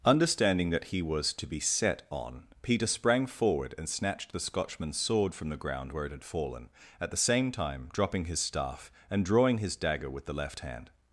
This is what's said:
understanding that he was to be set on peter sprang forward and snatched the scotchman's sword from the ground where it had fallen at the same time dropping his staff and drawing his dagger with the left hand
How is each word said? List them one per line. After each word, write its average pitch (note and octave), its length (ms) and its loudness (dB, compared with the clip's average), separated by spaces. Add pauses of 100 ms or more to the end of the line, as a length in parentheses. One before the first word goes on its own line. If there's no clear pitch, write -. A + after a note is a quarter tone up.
understanding A2 680 6
that - 140 0
he F#2 180 -2
was D#2 300 0
to - 120 -8
be D#2 140 -6
set - 500 2
on B1+ 360 -8 (180)
peter A2+ 240 2
sprang B2 400 2
forward D2 500 0
and D#2+ 100 -6
snatched - 460 -4
the - 80 -6
scotchman's - 580 -4
sword G#2 380 2
from D#2 140 -6
the D2+ 80 -4
ground C2+ 340 -6
where D2+ 140 -4
it C#2+ 80 -6
had C2+ 100 -12
fallen B1 460 -6 (320)
at F2 100 -4
the F2 60 -4
same B2+ 340 2
time C#2 400 -4
dropping F#2 360 0
his E2 120 -4
staff - 540 -4 (180)
and G2 140 2
drawing A#2 320 6
his G2 180 -2
dagger D2 340 -2
with C2+ 160 -8
the D2+ 80 -6
left D2 280 -4
hand B1+ 280 -10 (240)